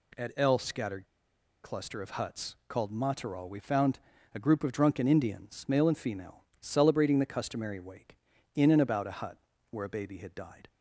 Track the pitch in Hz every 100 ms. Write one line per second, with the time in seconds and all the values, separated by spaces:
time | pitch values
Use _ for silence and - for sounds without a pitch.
0 | _ - 120 - 139 127 - - 104 98
1 | - _ _ _ _ _ - 101 - 113
2 | 95 - 95 - - - _ 123 104 107
3 | 135 135 117 90 92 101 - 139 139 -
4 | _ _ _ 101 123 156 143 131 147 143
5 | 127 156 120 95 98 - - 139 160 156
6 | 127 98 87 - _ _ - 143 151 151
7 | 147 139 135 123 - 120 110 98 92 98
8 | - _ _ _ _ - 143 156 123 107
9 | 98 95 92 - _ _ _ 110 101 104
10 | 98 95 92 - 90 - - _